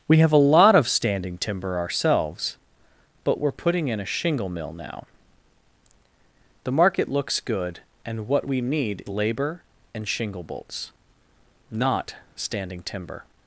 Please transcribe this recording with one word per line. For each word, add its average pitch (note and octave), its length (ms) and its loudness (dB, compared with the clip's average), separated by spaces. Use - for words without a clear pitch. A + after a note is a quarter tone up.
We D#3+ 100 6
have D#3+ 140 6
a D#3 60 6
lot D#3+ 380 8
of C#3+ 140 6
standing F#2 480 -2
timber F#2+ 400 -4
ourselves. F2 760 -2
But - 160 0
we're C#3+ 120 0
putting E3+ 360 -2
in A2+ 120 -2
a G2 60 -4
shingle B2 440 -2
mill D#2+ 260 -6
now. - 300 -12
The B2+ 80 -4
market F3 360 2
looks C#3 320 -4
good, F2+ 400 -4
and A2+ 240 -6
what C3+ 220 0
we C3 140 -2
need A#2+ 460 -4
labor A2+ 540 -2
and A2 140 -8
shingle G2 340 -6
bolts, - 480 -12
not A#2 420 -2
standing F#2 480 -8
timber. D#2+ 420 -10